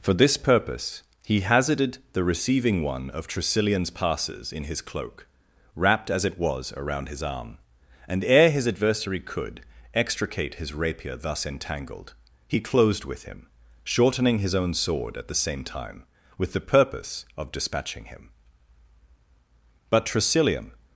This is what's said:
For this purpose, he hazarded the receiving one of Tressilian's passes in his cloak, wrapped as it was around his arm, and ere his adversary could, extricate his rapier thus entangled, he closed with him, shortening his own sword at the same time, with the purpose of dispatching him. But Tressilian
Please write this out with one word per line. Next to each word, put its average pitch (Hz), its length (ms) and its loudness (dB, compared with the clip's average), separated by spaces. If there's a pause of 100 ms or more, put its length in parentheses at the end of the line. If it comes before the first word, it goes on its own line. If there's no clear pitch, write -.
For 98 140 2
this 139 200 6
purpose, - 680 0 (200)
he 104 180 2
hazarded 127 580 2 (140)
the 92 100 0
receiving 104 580 2
one 67 300 -4
of 80 160 -8
Tressilian's 98 640 0
passes - 600 -4
in 78 120 -8
his 76 180 -6
cloak, - 460 -10 (480)
wrapped 98 340 2
as 95 160 0
it 87 140 -4
was 69 360 -2
around 71 340 -6
his 71 120 -10
arm, 62 380 -8 (480)
and 95 160 0
ere 139 260 8
his 139 180 0
adversary 104 520 0
could, - 420 -8 (320)
extricate 107 640 -2
his 73 180 -10
rapier 76 420 -4
thus 73 300 -6
entangled, 69 720 -10 (320)
he 117 120 0
closed 110 460 4
with 67 200 -8
him, - 200 -16 (380)
shortening 123 560 4
his 95 160 0
own 90 180 2
sword 67 440 -4
at 60 100 -12
the - 80 -10
same 69 280 -2
time, 57 400 -12 (320)
with - 180 -2
the 95 80 -2
purpose - 640 2 (120)
of 71 140 -10
dispatching - 540 -6
him. - 240 -20 (1600)
But 113 160 4
Tressilian 104 640 2 (240)